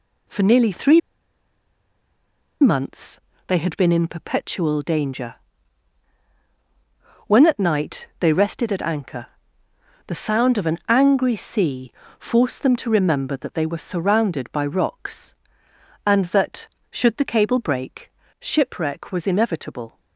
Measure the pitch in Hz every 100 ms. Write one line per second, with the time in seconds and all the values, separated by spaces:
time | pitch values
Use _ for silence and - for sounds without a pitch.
0 | _ _ _ - 196 247 226 175 - 330
1 | _ _ _ _ _ _ _ _ _ _
2 | _ _ _ _ _ _ 254 139 135 -
3 | - - _ _ - 180 170 - 175 170
4 | 165 165 - - - - 160 151 143 156
5 | 143 131 120 - _ _ _ _ _ _
6 | _ _ _ _ _ _ _ _ _ _
7 | _ _ _ 208 320 - 185 147 156 -
8 | - _ 165 156 202 - 226 190 - 151
9 | 135 127 120 _ _ _ _ _ _ _
10 | - - - 214 254 233 165 165 - 240
11 | 277 277 254 226 - - 165 131 127 _
12 | - _ - 233 247 - 262 247 233 214
13 | 185 139 135 139 135 - 160 160 - 175
14 | 180 220 214 147 120 147 143 175 143 _
15 | - - - _ _ _ _ _ _ _
16 | 208 202 175 202 - - - _ _ -
17 | 240 - 277 233 208 247 202 127 131 -
18 | - _ _ _ - - 277 - 151 139
19 | - 180 190 180 226 160 - 131 117 _
20 | _